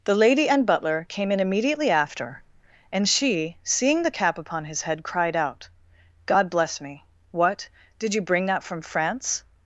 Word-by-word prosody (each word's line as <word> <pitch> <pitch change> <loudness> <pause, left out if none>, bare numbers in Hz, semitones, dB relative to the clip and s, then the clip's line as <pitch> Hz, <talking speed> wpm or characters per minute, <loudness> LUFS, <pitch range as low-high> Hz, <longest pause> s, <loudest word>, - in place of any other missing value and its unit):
The 200 - +2
lady 255 +7 +5
and 280 -1 +4
butler 160 -5 0
came 200 0 -3
in 200 - +1
immediately 250 +10 +1
after, 150 -2 -1 0.5
and 195 +1 0
she, 180 - +2
seeing 290 +6 +2
the 330 - +1
cap 175 - 0
upon 165 -1 -7
his 155 0 -4
head, 160 -1 -5
cried 170 -1 -1
out, 140 - -3 0.6
God 195 - +3
bless 165 -3 -1
me! 140 0 -15 0.2
what, 175 - 0 0.3
did 220 -1 -2
you 220 - +1
bring 180 0 0
that 190 -1 -1
from 175 -3 -9
France? 165 +9 -2
185 Hz, 175 wpm, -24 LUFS, 160-220 Hz, 0.6 s, lady